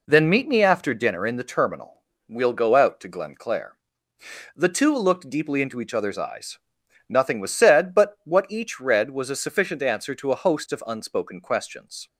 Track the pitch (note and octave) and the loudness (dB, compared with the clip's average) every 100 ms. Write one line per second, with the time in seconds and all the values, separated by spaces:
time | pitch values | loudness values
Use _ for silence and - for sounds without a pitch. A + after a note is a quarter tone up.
0 | - D3+ D#3 G#3+ C4+ A#3 G3 F3 - A#2 | 4 4 6 0 2 2 4 2 0 -2
1 | A#2 F2 G#2+ B2 - - A#2+ D2+ - _ | -2 -2 -6 -6 -6 -2 -2 -4 -16 _
2 | _ _ _ A#2 B2 A#2 A#2 C3 A#2+ - | _ _ _ -2 -2 0 4 6 4 0
3 | F#2+ F2 D2+ C#2+ A#2+ G2 G1+ _ _ _ | -14 -10 -12 -10 -6 -6 -6 _ _ _
4 | _ _ - - - - F3+ - D4 C#4 | _ _ -20 -20 -20 -2 -2 2 0 2
5 | F#3 F#3 C3+ C#3+ D#3 C#3 C3+ A#2+ G#2+ A2+ | 0 0 -4 -6 -2 -2 -2 -6 -4 -4
6 | G2+ F#2 D2+ A1+ - - _ _ _ _ | -4 -6 -8 -10 -16 -20 _ _ _ _
7 | _ B2 C3 A#2 G2 - A3+ D3+ F#3 G#3 | _ 0 2 -4 -6 4 8 8 4 2
8 | G#3 _ D3+ F3+ G3+ G#3+ A3+ - C3 G#2+ | 2 _ 0 0 0 -10 -10 -8 0 2
9 | A#2+ C3+ B2+ C3+ D3 - F#3+ D3+ C3+ G#2+ | 2 -4 -6 -6 -4 -2 -2 -2 -2 -2
10 | - C3 C#3 B2 F#3 D3 - C#3+ A2+ A2+ | -6 -6 -4 0 0 0 -4 -8 -6 -10
11 | - G2 F2 F2+ - A2+ - - G#1 - | -4 -6 -6 -12 -4 -4 -4 -18 _ -18
12 | - | -18